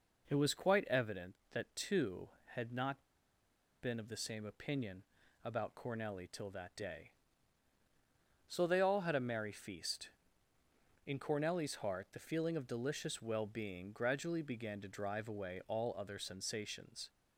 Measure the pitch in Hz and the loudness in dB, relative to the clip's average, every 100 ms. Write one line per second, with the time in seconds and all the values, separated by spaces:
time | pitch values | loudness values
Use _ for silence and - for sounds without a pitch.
0 | _ _ - 143 143 - 180 202 - 127 | _ _ 0 4 4 4 6 4 6 2
1 | 110 92 90 - _ 117 - - - 196 | 2 -4 -8 -12 _ -6 -4 -6 2 4
2 | 113 92 95 - - - 117 120 135 143 | 2 -2 -10 -16 -10 -6 -4 -2 -2 -2
3 | _ _ _ _ _ _ _ _ 127 117 | _ _ _ _ _ _ _ _ -2 -2
4 | 107 107 - 110 104 - - 139 110 92 | -4 -6 -4 -4 -6 -6 0 0 0 -6
5 | - _ - _ 120 113 107 - 123 113 | -14 _ -20 _ 0 0 0 -4 -4 -2
6 | 110 95 90 - 101 95 90 - 98 80 | -2 -4 -6 -6 -6 -6 -8 -6 -4 -6
7 | 104 _ _ _ _ _ _ _ _ _ | -12 _ _ _ _ _ _ _ _ _
8 | _ _ _ _ _ - 175 185 190 202 | _ _ _ _ _ 2 6 8 8 6
9 | 170 143 123 113 107 - - 87 - - | 4 2 2 0 -2 -6 -8 -6 -4 -4
10 | - _ _ _ _ _ _ _ _ _ | -8 _ _ _ _ _ _ _ _ _
11 | - 139 - 147 156 180 147 - 107 92 | -6 -4 0 2 4 2 0 0 0 0
12 | 98 - - 160 165 165 123 120 127 151 | -4 -12 -2 2 2 0 0 0 0 0
13 | 160 - 113 110 104 113 104 90 95 107 | -4 -4 0 0 0 -2 -4 -4 -8 0
14 | 120 139 170 165 143 117 110 104 98 - | 2 2 0 -2 -2 -4 -2 -4 -6 -2
15 | 101 107 110 104 92 92 - 110 117 - | 0 0 -2 -4 -2 -4 0 0 0 -2
16 | 101 101 - 95 - 110 104 - - - | -6 -6 -6 -4 -2 -2 -4 -8 -10 -12
17 | - _ _ | -12 _ _